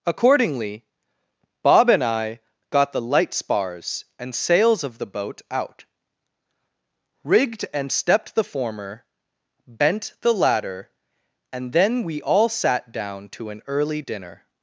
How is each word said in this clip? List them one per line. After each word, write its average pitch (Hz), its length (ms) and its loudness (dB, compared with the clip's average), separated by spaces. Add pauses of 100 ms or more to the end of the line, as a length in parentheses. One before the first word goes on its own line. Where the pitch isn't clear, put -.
Accordingly, 165 760 2 (760)
Bob 180 260 6
and 185 160 4
I 113 360 -2 (320)
got 143 200 2
the 127 100 -2
light 135 340 0
spars 92 680 -4 (120)
and 123 160 -10
sails 202 500 2
of 120 140 -8
the 120 80 -4
boat 104 460 -8
out, - 340 -6 (1400)
rigged 226 480 2
and 139 200 -4
stepped - 420 0
the 220 100 0
former, 110 600 -6 (640)
bent 147 540 -2
the 233 120 2
latter, 110 560 -2 (640)
and 127 180 -8
then 214 320 2
we 160 160 -6
all 196 300 2
sat 123 420 -2
down 101 380 -8
to 110 200 -10
an 107 180 -10
early 147 340 -2
dinner. 95 460 -10 (180)